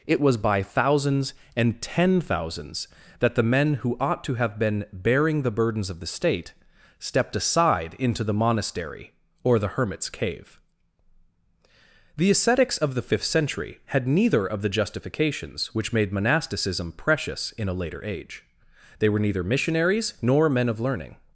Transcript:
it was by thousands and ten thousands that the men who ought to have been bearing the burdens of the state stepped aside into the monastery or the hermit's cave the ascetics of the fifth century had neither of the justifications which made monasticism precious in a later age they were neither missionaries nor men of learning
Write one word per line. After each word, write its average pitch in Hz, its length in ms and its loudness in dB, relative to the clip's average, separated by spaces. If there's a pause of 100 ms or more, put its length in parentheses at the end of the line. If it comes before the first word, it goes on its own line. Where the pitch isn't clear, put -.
it 156 160 2
was 135 160 4
by 104 260 2
thousands 139 680 0 (220)
and 117 260 2
ten 180 400 2
thousands 82 680 -6 (320)
that 117 160 2
the 117 80 4
men 139 320 2
who 120 240 -2
ought 165 260 -2
to 135 100 -2
have 110 220 -2
been 107 340 0
bearing 135 520 2
the 123 80 0
burdens 107 380 0
of 85 100 -10
the 87 80 -10
state 113 460 -2 (460)
stepped - 360 -2
aside 104 600 0
into 117 280 -2
the 107 100 0
monastery 98 800 -2 (300)
or 123 140 4
the 101 120 0
hermit's 107 380 -4
cave - 540 -6 (1500)
the 175 140 2
ascetics 247 480 2
of 139 160 0
the 127 80 0
fifth - 220 0
century - 640 -2
had 127 200 -2
neither 147 380 4
of 101 160 -4
the 104 80 0
justifications 98 1040 -4
which - 200 -2
made 104 200 2
monasticism 101 800 -2
precious - 640 -4
in 104 140 -4
a 92 60 -2
later 85 300 -6
age - 420 -10 (540)
they 107 100 4
were 104 100 2
neither 101 240 2
missionaries 165 800 0
nor 139 260 4
men 123 220 2
of 110 100 -4
learning 113 360 -4 (200)